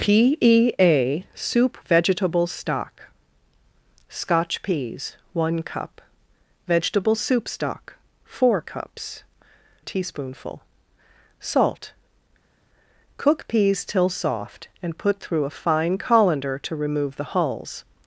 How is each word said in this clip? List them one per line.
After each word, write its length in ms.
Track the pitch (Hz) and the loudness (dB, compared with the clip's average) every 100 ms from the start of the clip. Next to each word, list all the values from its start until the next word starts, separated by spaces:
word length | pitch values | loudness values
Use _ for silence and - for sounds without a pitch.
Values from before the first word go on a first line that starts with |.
P 340 | - 208 247 302 | 4 4 4 4
E 320 | 233 226 240 - | 6 6 4 4
A 480 | 180 147 123 156 - | 4 4 2 -2 -6
SOUP 480 | - - 240 254 - | -12 -2 2 2 -2
VEGETABLE 680 | - 170 175 180 180 170 170 | 2 2 2 0 0 0 -2
STOCK 560 | - - 135 - _ - _ _ _ _ _ _ _ _ _ _ | -4 -6 -4 -6 _ -20 _ _ _ _ _ _ _ _ _ _
Scotch 520 | - - 165 170 - | -14 -2 0 0 -6
peas, 540 | - 160 120 - - - _ | -4 -4 -4 -8 -14 -16 _
one 320 | 170 160 165 | -2 -2 -2
cup. 380 | 160 - - - _ _ _ _ _ _ - | -6 -8 -10 -12 _ _ _ _ _ _ 0
Vegetable 480 | 170 170 202 202 | 0 2 0 0
soup 320 | 220 - 247 - | 0 2 0 0
stock, 480 | - 143 - - - _ _ | -6 -6 -6 -14 -20 _ _
four 340 | _ - 254 190 | _ 2 2 2
cups. 640 | - - - - - - _ _ _ _ _ _ | -4 -12 -12 -14 -14 -16 _ _ _ _ _ _
Teaspoonful. 840 | - 190 180 - 131 135 - - _ _ _ _ _ _ _ _ | -6 -6 -4 -6 -10 -8 -10 -12 _ _ _ _ _ _ _ _
Salt. 540 | - 269 160 101 - _ _ _ _ _ _ _ _ _ _ _ _ | -2 2 2 -2 -16 _ _ _ _ _ _ _ _ _ _ _ _
Cook 320 | - 277 311 - | 0 0 0 0
peas 380 | 233 196 196 | 2 2 0
till 240 | - 190 180 | -2 0 0
soft 580 | - 151 113 104 - - _ | 0 -4 -4 -8 -14 -20 _
and 140 | 175 160 | -8 -2
put 240 | 202 196 | -2 -2
through 240 | - 165 | -2 -2
a 120 | 143 - | -2 -2
fine 400 | 175 156 165 196 | 0 2 0 -2
colander 600 | - 233 196 147 139 135 | 2 4 4 2 -4 -6
to 160 | - | -6
remove 400 | 151 147 147 143 | -4 -2 -2 -2
the 160 | 135 143 | -4 -4
hulls. 540 | 190 151 113 - - _ _ | 0 0 -2 -10 -16 _ _